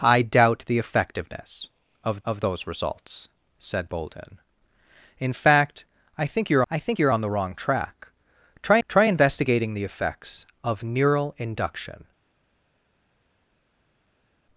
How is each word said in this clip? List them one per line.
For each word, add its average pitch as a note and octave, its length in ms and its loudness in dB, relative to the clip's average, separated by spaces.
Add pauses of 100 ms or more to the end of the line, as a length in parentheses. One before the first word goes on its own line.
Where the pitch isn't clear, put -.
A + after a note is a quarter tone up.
"I B2 200 4
doubt A#2 420 4
the A#2 140 -2
effectiveness - 880 -6 (340)
of G#2 220 -6
of G#2+ 180 -6
those F#2 260 -4
results," - 600 -8 (280)
said - 320 -4
Bolden. - 480 -10 (800)
"In C3 140 -4
fact, D3 540 2 (280)
I D3+ 120 -4
think A3 200 -4
you're C3+ 200 2
I D#3+ 120 -4
think A3+ 200 -4
you're C#3+ 160 2
on A2+ 120 0
the G#2 80 -4
wrong F#2+ 240 -2
track. - 540 -4 (520)
Try A3 260 4
try G#3+ 200 6
investigating B2+ 680 2
the G2+ 80 -4
effects - 640 -6 (160)
of A#2 220 -4
neural C#3+ 520 0
induction." - 680 -8 (2500)